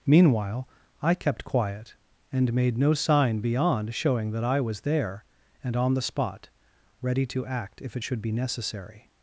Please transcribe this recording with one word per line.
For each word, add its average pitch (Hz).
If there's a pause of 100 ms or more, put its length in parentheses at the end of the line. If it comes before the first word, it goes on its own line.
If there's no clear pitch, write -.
Meanwhile 127 (340)
I 170
kept -
quiet 107 (360)
and 127
made 123
no 143
sign 139
beyond 113
showing 113
that 113
I 131
was 110
there 117 (380)
and 123
on 127
the 131
spot 104 (520)
ready 127
to 127
act 117
if 127
it 120
should 113
be 110
necessary. 107 (140)